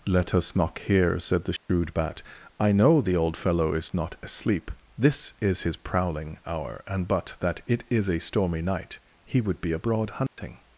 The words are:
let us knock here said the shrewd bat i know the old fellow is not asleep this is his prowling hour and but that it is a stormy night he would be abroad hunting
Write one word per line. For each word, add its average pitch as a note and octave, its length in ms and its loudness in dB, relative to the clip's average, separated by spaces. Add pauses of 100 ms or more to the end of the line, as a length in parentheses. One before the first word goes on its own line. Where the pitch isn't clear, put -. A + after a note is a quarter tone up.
let F2+ 260 2
us F#2 220 2
knock E2+ 260 0
here F2+ 380 2
said F2 260 0
the F2+ 80 -2
shrewd E2+ 400 -2
bat D#2+ 300 -4 (360)
i G#2 120 4
know B2+ 300 6
the G2 140 2
old E2+ 220 0
fellow E2 380 2
is D#2+ 180 -4
not E2 300 -4
asleep - 480 -2 (260)
this - 440 0
is G2 220 0
his E2 140 -2
prowling D#2+ 720 -4
hour D#2 400 -6
and F#2+ 180 -2
but F#2 360 -2
that F2 260 -2
it A#2+ 240 0
is A2 160 2
a F2 120 2
stormy E2+ 420 0
night F2 380 -4 (260)
he B2+ 160 0
would G2+ 200 -2
be E2 120 -2
abroad A2 380 0
hunting - 480 -8 (180)